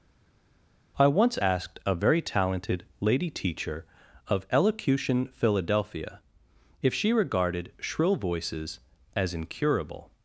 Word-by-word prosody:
I 140 0 +8
once 225 +11 +4
asked 90 -1 -1
a 95 - +3
very 155 - +3
talented 95 - -1
lady 130 - +1
teacher 80 - -4 0.4
of 95 -2 0
Elocution 135 - +2
Philadelphia 105 -5 -1 0.6
if 130 - +3
she 220 +2 +2
regarded 90 - 0
shrill 185 +5 +1
voices 85 -3 -4 0.3
as 95 -2 0
incurable. 80 -1 -2
100 Hz, 105 wpm, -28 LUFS, 90-140 Hz, 0.6 s, I